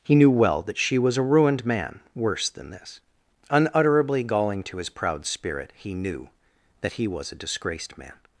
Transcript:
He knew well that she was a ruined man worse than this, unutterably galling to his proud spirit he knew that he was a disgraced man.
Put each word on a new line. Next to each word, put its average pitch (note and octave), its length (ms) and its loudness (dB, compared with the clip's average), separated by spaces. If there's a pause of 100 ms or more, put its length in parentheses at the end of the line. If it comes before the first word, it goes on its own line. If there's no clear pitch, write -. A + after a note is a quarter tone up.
He D3 120 4
knew C#3+ 160 8
well G2+ 320 4
that - 140 -8
she - 200 -2
was B2 200 2
a C3+ 40 0
ruined C#3 440 2
man G#2 340 -4 (160)
worse A2+ 340 -2
than - 200 -14
this, - 300 -18 (500)
unutterably D3 760 2
galling G#2 400 0
to - 140 -10
his F2 120 -8
proud D#2 360 -4
spirit C#2+ 500 -8
he G2+ 180 -10
knew F2+ 360 -8 (520)
that G2 120 -4
he A2+ 140 -4
was E2 240 -6
a - 40 -14
disgraced - 640 -8
man. C2+ 160 -18 (260)